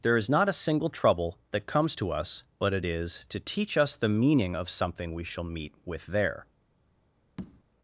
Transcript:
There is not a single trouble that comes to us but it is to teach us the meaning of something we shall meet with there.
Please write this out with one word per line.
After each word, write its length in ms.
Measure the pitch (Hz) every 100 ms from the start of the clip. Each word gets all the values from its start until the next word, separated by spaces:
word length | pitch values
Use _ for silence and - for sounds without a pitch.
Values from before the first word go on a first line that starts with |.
There 140 | 117 117
is 140 | 107
not 180 | 151 202
a 40 |
single 360 | - - 156 156
trouble 480 | - 113 87 85 - _
that 160 | 104 -
comes 280 | 151 156 -
to 140 | 95
us 340 | 76 85 - _ _
but 160 | 98
it 120 | 98
is 400 | 87 82 87 - -
to 100 | 104
teach 380 | - - 208 160
us 200 | 143 -
the 120 | 110
meaning 480 | 107 131 147 90
of 160 | 85 87
something 440 | - 90 - 87
we 100 | 82
shall 200 | 85 -
meet 300 | 87 82 76 _
with 220 | - 80 -
there. 400 | 101 92 53 - _ _ _ _ _ _ _ _ - - - _ _